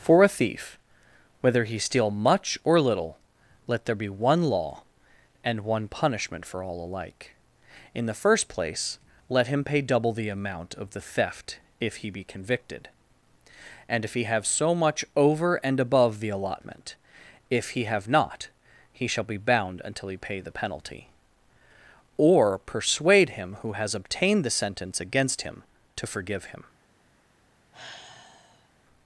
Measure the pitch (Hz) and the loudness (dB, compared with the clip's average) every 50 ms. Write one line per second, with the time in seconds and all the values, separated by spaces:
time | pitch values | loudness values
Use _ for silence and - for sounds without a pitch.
0 | - - 165 175 202 196 - - 123 101 - - - - - _ _ _ _ _ | 6 8 8 8 8 6 6 0 -2 -2 -2 -8 -12 -16 -18 _ _ _ _ _
1 | _ _ _ _ _ _ _ _ - 127 117 123 113 107 113 104 - - - 127 | _ _ _ _ _ _ _ _ 2 4 4 4 0 0 -2 -4 -4 0 2 2
2 | 110 104 104 104 107 127 175 202 - - - - _ 151 165 170 143 123 107 92 | 2 2 0 2 4 4 4 4 2 -6 -8 -2 _ 4 4 4 4 4 2 0
3 | 82 80 - _ _ _ _ _ _ _ - _ _ - 120 113 _ - 113 101 | -2 -8 -10 _ _ _ _ _ _ _ -20 _ _ -4 -4 -2 _ -4 -4 -2
4 | 107 101 98 98 113 127 156 175 170 147 107 90 80 71 - - - _ _ _ | -4 -8 -4 0 2 4 4 4 4 2 0 0 -2 -4 -10 -14 -20 _ _ _
5 | _ _ _ _ _ _ _ _ - 120 117 110 101 110 110 110 110 101 - - | _ _ _ _ _ _ _ _ -4 -4 -4 -4 -2 -2 -2 -2 -2 -6 -4 -2
6 | - 147 117 101 - - - 85 87 - - 92 92 95 85 87 85 87 95 92 | -2 0 0 -2 -6 -8 -8 -12 -12 -10 -10 -8 -8 -6 -8 -8 -8 -8 -8 -8
7 | 85 - _ _ - - _ _ _ _ _ _ _ - - - - - _ 120 | -10 -12 _ _ -20 -20 _ _ _ _ _ _ _ -20 -20 -20 -20 -12 _ -4
8 | 120 110 104 - - 202 220 - - _ - - 85 78 - - - - - _ | -4 -4 -6 0 2 4 4 4 2 _ -4 -4 -4 -4 -4 -6 -6 -6 -8 _
9 | _ _ _ _ _ _ 123 127 120 123 143 143 139 - 147 147 139 127 135 117 | _ _ _ _ _ _ 2 2 2 2 0 -2 -2 0 -2 -2 0 2 0 2
10 | 113 117 107 113 110 107 101 98 101 101 92 85 87 - - - 104 95 - 101 | 2 0 -2 -2 -4 -4 -4 -4 -6 -6 -8 -8 -10 -12 -12 -12 -12 -10 -10 -12
11 | - - - - 107 85 - - - - - - _ _ _ _ 120 110 - - | -12 -6 -2 -2 0 0 -2 -12 -16 -16 -18 -18 _ _ _ _ -4 -4 -4 -6
12 | - 107 95 98 95 - - 98 95 104 123 120 _ - - - - - _ _ | -10 -10 -10 -10 -14 -12 -14 -14 -4 -4 -4 -4 _ -12 -16 -16 -16 -20 _ _
13 | _ _ _ _ _ _ _ _ _ _ - - - - - - - - 120 117 | _ _ _ _ _ _ _ _ _ _ -20 -20 -20 -20 -20 -20 -6 -4 -4 -2
14 | 107 107 - 123 117 107 117 110 104 - - - 147 165 175 175 165 151 151 - | -2 -2 -4 -4 -2 0 0 0 0 0 0 2 2 2 2 4 2 2 2 0
15 | - _ _ 143 143 147 156 156 170 175 175 - - 135 135 131 131 120 139 131 | -8 _ _ 6 6 6 6 4 2 0 0 0 0 0 0 0 2 4 6 6
16 | 123 117 110 104 113 107 101 98 98 95 - - - - - - _ - - _ | 6 4 2 -2 -4 -4 -2 -2 -4 -4 -6 -8 -10 -18 -18 -16 _ -18 -18 _
17 | _ _ - - - - - _ _ _ 123 120 - - - 127 113 104 110 104 | _ _ -20 -20 -20 -20 -20 _ _ _ -2 -2 -2 -2 -4 -4 -2 -2 -2 -4
18 | 98 107 135 156 117 71 - - - - _ _ _ _ _ _ _ _ _ - | 0 2 2 2 2 2 -6 -14 -16 -18 _ _ _ _ _ _ _ _ _ -6
19 | 127 120 - 117 104 - 110 98 104 123 123 117 98 92 92 87 - 104 - - | -4 -2 -2 -4 -4 -4 -6 -4 2 2 2 2 2 -2 -8 -10 -12 -12 -12 -10
20 | - 98 95 85 - - 101 95 90 82 - - - 101 80 76 _ - - - | -10 -10 -10 -10 -8 -8 -8 -8 -8 -10 -8 -6 -6 -6 -6 -8 _ -14 -16 -16
21 | - _ _ _ _ _ _ _ _ _ _ _ _ _ _ _ - - - _ | -18 _ _ _ _ _ _ _ _ _ _ _ _ _ _ _ -20 -20 -20 _
22 | _ _ _ - 147 160 185 156 113 101 95 95 _ - - 113 - - - - | _ _ _ 4 6 8 8 8 6 4 2 -2 _ -6 -6 -4 -2 -2 -2 2
23 | 147 170 202 202 175 127 - 110 92 90 101 - - 113 101 104 107 104 - 101 | 4 6 6 6 6 4 0 -10 -10 -10 -10 -8 -8 -8 -4 -4 -4 -4 -4 -6
24 | - - - - 180 190 214 208 147 117 - - 117 101 98 - 92 92 - - | -6 -8 -2 0 2 2 2 2 2 0 0 -2 -2 -4 -4 -8 -10 -8 -6 -8
25 | 90 92 - 135 135 131 - - - - - - - _ _ _ _ _ _ - | -6 -2 0 0 0 0 -2 -4 -8 -10 -12 -14 -20 _ _ _ _ _ _ -12
26 | - - - 104 95 98 101 95 - - - - - _ _ _ _ _ _ _ | -10 -8 -8 -8 -6 -6 -8 -8 -8 -12 -18 -18 -20 _ _ _ _ _ _ _
27 | _ _ _ _ _ _ _ _ _ _ _ _ _ _ _ - - - - - | _ _ _ _ _ _ _ _ _ _ _ _ _ _ _ -20 -18 -18 -18 -18
28 | - - - - - - - - _ _ _ _ _ _ _ _ _ _ _ _ | -20 -20 -20 -20 -20 -20 -20 -20 _ _ _ _ _ _ _ _ _ _ _ _
29 | _ | _